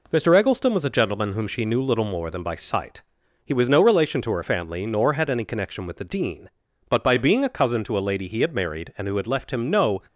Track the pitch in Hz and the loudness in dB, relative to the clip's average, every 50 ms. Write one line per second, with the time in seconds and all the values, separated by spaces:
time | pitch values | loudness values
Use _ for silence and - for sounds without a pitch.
0 | _ - - 160 - 170 170 196 214 269 240 - - 254 220 185 139 135 - 131 | _ 0 0 2 6 6 6 6 6 4 2 2 2 0 0 2 -2 0 2 2
1 | 113 101 104 101 107 101 98 110 110 101 - - 110 107 117 127 135 131 117 107 | 2 2 0 -2 -2 -2 -2 -4 -4 -4 -4 -4 -2 0 0 0 2 0 0 0
2 | 110 104 95 85 82 82 80 87 85 85 82 - - - - 98 73 - _ - | 0 -2 -2 -4 -4 -4 -6 -6 -6 -6 -8 -6 -6 -4 -4 -4 -4 -6 _ -20
3 | _ _ _ _ _ _ _ _ _ - 143 123 123 123 139 151 196 233 220 175 | _ _ _ _ _ _ _ _ _ -2 0 0 2 4 4 6 6 6 4 4
4 | 156 - - 135 - 117 101 87 85 - 120 90 87 82 82 87 98 113 110 104 | 2 0 -2 -4 -2 -2 -4 -4 -2 -2 -2 -2 -2 -6 -6 -6 -4 -2 0 2
5 | 113 143 143 143 160 143 127 120 110 - 120 110 98 - - - 92 87 85 - | 2 2 2 0 -2 -2 -2 -4 -4 -4 -4 -6 -6 -6 -8 -10 -8 -8 -8 -10
6 | 95 - - 196 165 101 - - - - _ _ _ _ _ _ _ _ - - | -10 -6 -4 -4 -4 -4 -6 -8 -16 -20 _ _ _ _ _ _ _ _ -2 0
7 | - 131 127 123 113 143 202 254 277 262 - - 147 117 120 113 107 - 113 98 | 2 2 2 4 4 2 2 2 2 -2 0 0 0 0 0 -2 -2 -2 -2 -2
8 | 98 98 98 98 95 90 104 113 135 165 156 107 92 82 78 80 85 - - - | 0 0 -2 -2 -4 -6 -2 -2 -2 -2 -2 -4 -4 -4 -4 -8 -10 -12 -10 -6
9 | 98 101 98 101 95 117 131 131 - - 139 120 117 139 190 214 165 110 101 95 | -4 -2 -2 -2 -2 -2 -4 -4 -4 -6 -6 -4 -2 -2 0 0 0 0 -2 -4
10 | _ _ _ | _ _ _